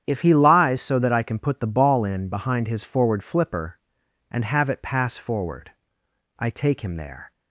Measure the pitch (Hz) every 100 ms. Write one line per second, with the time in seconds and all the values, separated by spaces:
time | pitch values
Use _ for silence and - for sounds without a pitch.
0 | - 139 170 151 147 175 151 131 - 131
1 | 123 120 113 110 143 135 113 110 139 131
2 | 101 95 95 98 127 123 113 113 - 131
3 | 120 107 - 170 165 85 80 - _ _
4 | _ _ _ 120 107 147 139 - - 131
5 | 127 - - 110 87 65 - _ _ _
6 | _ _ _ _ 117 - 143 139 101 85
7 | 73 62 - _ _